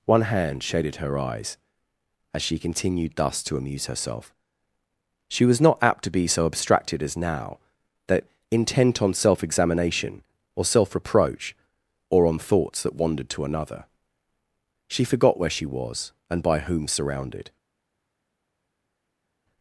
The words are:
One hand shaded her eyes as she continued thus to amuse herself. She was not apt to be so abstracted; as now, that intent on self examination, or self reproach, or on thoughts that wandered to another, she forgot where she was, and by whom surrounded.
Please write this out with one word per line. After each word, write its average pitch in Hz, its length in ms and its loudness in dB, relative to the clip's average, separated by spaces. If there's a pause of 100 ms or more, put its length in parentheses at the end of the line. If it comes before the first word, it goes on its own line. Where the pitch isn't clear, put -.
One 113 180 4
hand 85 400 -2
shaded 78 340 -2
her 71 200 -4
eyes 58 400 -8 (760)
as 76 80 -4
she - 160 -4
continued 85 580 -4
thus 73 280 -2
to 76 140 -6
amuse 67 280 -6
herself. 58 480 -8 (920)
She - 180 2
was 123 160 4
not 160 200 6
apt - 240 2
to 87 60 -4
be 90 160 0
so 82 200 0
abstracted; 80 560 0
as 71 120 -6
now, 80 440 -6 (480)
that - 180 2 (240)
intent 117 540 2
on 95 100 2
self 95 300 4
examination, 85 800 0 (320)
or 90 100 -2
self 104 300 2
reproach, - 640 0 (520)
or 90 160 6
on 80 140 2
thoughts - 440 0
that - 120 -4
wandered 76 360 -2
to 76 140 -6
another, 73 420 -6 (1000)
she - 160 -2
forgot 123 340 4
where 85 120 -2
she - 160 -6
was, 64 480 -8 (180)
and 87 100 -2
by 78 180 2
whom 78 280 -4
surrounded. 67 640 -6 (2000)